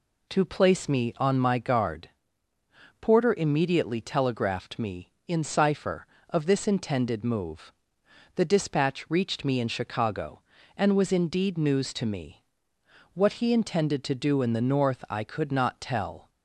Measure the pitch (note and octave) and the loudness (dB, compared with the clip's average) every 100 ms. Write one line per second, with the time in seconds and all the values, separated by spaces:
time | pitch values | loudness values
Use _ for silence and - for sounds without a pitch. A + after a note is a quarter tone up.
0 | _ _ _ F#3+ F#3 - F#3+ F#3 - C#3 | _ _ _ 0 0 4 4 4 2 0
1 | A#2 - C3+ C3+ B2+ B2 A#2 A#2+ G2 D#2 | 0 0 0 2 2 0 0 2 0 -4
2 | - _ _ _ _ _ _ _ - _ | -14 _ _ _ _ _ _ _ -20 _
3 | - A3 A#3+ F#3 D#3 D3 F3 E3+ F#2+ A#2 | 2 4 4 0 0 2 2 2 0 -6
4 | - D3 C3 A#2 G#2 F#2 - - A2 F2+ | -2 0 0 0 -2 -2 -8 -8 -6 -8
5 | - _ - E3+ D3 - D3+ D3 - D#2 | -14 _ -6 -4 -2 2 2 0 -6 -8
6 | - _ _ F3 D3+ G3+ - G3 - C3+ | -14 _ _ -4 0 0 2 -2 0 -2
7 | B2 A2 A#2+ A2 E2+ D#2 - _ _ _ | 0 -2 -2 -4 -4 -10 -18 _ _ _
8 | _ - - - E3+ G3+ - D#3+ C#3 - | _ -20 -12 -4 2 2 0 0 0 -2
9 | - E3 G3 - C#3 B2+ A#2 - A#2+ - | -2 -2 -2 -4 -2 0 -2 -4 -6 0
10 | A2+ F2+ D#2 - _ _ - - G3+ G3 | 0 -2 -10 -12 _ _ -20 0 2 2
11 | F#3 F#3 E3+ F#3 G3 E3+ D3+ C3+ C3+ - | 2 0 0 0 -2 0 0 0 -2 -4
12 | A2+ G2 D2 - _ _ _ _ _ - | -4 -6 -10 -18 _ _ _ _ _ -20
13 | _ E3+ G3+ - A#3 A#3 - E3+ D3+ C#3+ | _ 0 0 2 0 2 0 0 0 -2
14 | - C3 D3 C#3+ A#2+ A2+ B2+ C#3 C#3 B2+ | -2 -2 0 2 2 2 2 2 2 -2
15 | - G#2+ A2+ - D3+ C3+ B2 - - A#2 | -8 -8 -6 -6 -2 0 -2 -2 -4 -4
16 | F2 E2+ _ _ | -4 -10 _ _